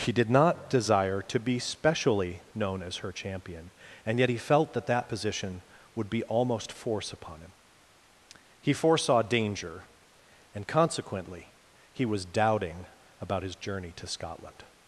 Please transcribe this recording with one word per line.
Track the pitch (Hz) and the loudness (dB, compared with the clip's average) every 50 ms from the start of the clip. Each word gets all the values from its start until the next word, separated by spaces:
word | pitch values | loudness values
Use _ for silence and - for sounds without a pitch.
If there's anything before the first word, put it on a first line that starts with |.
He | - 123 | 0 2
did | 107 117 117 107 | 2 2 4 6
not | 123 135 156 175 - - - | 6 6 6 6 4 0 -4
desire | - - 127 107 104 107 98 95 95 98 98 | 0 0 0 4 6 4 4 4 2 0 -2
to | 98 - - 123 | -4 -2 -2 -2
be | 110 127 127 120 | 0 0 -2 -2
specially | - - - - - 156 160 - - 139 110 101 92 90 87 90 - - - | -2 -6 -8 0 2 2 2 4 2 2 2 2 0 -2 -4 -10 -16 -12 -4
known | 107 107 95 95 95 | -2 -2 -2 -2 -4
as | 87 90 90 - | -6 -8 -10 -8
her | - 98 | -10 -10
champion, | 90 - - 98 95 95 - - 87 82 82 90 - - - - - - - | -10 -8 -8 -8 -8 -8 -10 -12 -14 -14 -14 -18 -20 -20 -20 -20 -20 -8 -4
and | 110 113 120 | -2 2 4
yet | 127 123 | 4 2
he | 120 110 | 2 -2
felt | - - 147 147 160 151 | 2 4 4 4 4 2
that | - 120 - | -2 -6 0
that | - 120 120 - - | 0 0 0 0 -4
position | 117 98 - 107 95 - - 95 92 92 - - - - - - _ | -8 -4 -2 -4 -4 -4 -6 -8 -8 -10 -14 -18 -20 -20 -20 -10 _
would | 117 110 98 | -6 -4 -2
be | 113 117 | -2 -4
almost | 107 - 110 117 123 123 120 110 - - | -2 0 0 0 0 0 -2 -4 -4 -10
force | - - - 123 110 101 - - | -14 -8 -4 -4 -4 -4 -4 -8
upon | - - - - 80 80 | -12 -14 -14 -16 -16 -16
him. | 82 87 - _ _ - _ - - _ _ _ _ _ _ _ _ _ - - - - - _ | -18 -20 -20 _ _ -20 _ -20 -20 _ _ _ _ _ _ _ _ _ -20 -20 -20 -20 -20 _
He | - 143 | 0 0
foresaw | 139 - - 160 165 147 - - 135 117 | 0 4 4 4 4 4 4 4 4 4
danger, | 110 98 120 117 110 104 101 - 92 85 80 82 - - - _ _ _ _ - _ - - - - - - | 4 4 2 2 2 0 -2 -4 -8 -12 -12 -14 -18 -20 -20 _ _ _ _ -20 _ -20 -20 -20 -20 -14 -12
and | 104 104 - | -10 -8 0
consequently | - 156 165 156 - - - - 107 98 87 95 92 85 - - - _ _ _ _ - - _ | 2 2 4 4 0 -6 -6 -6 -8 -8 -8 -8 -14 -14 -16 -20 -20 _ _ _ _ -20 -20 _
he | _ - 131 | _ -2 0
was | 113 107 101 90 | 0 0 -2 -4
doubting | 90 87 113 107 110 110 104 98 85 80 90 90 - - - - - - _ | -2 2 4 4 4 4 2 0 -4 -6 -10 -14 -16 -18 -20 -20 -20 -14 _
about | - 90 101 92 | -6 -4 -4 -4
his | 92 95 90 | -4 -6 -10
journey | - - 104 98 95 90 85 85 | -8 -8 -6 -6 -6 -6 -10 -12
to | - - | -12 -10
Scotland. | 85 - - - 82 80 - - - - - - - _ _ _ | -10 -10 -8 -8 -10 -10 -12 -16 -18 -18 -20 -20 -20 _ _ _